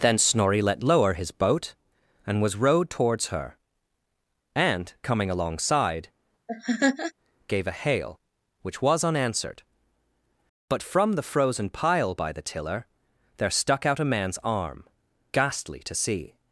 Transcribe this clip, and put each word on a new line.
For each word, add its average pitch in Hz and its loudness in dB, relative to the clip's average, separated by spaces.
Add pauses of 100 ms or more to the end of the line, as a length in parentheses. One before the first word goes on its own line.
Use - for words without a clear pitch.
Then 117 4
Snorri 104 4
let 101 2
lower 123 4
his 82 -4
boat, 117 0 (500)
and 104 0
was 104 2
rowed 147 4
towards 117 0
her; 73 -8 (960)
and, 113 0 (120)
coming 107 0
alongside, 87 0 (1400)
gave 95 -2
a 90 -8
hail, 101 -4 (440)
which - -10
was 156 2
unanswered. 139 -2 (1080)
But 131 0
from 208 2
the 151 -4
frozen 131 0
pile 156 0
by 80 -4
the - -10
tiller 82 -6 (520)
there 101 0
stuck - 0
out 139 2
a 156 0
man's 104 -2
arm, 95 -4 (480)
ghastly 135 -2
to - -10
see. - -4 (160)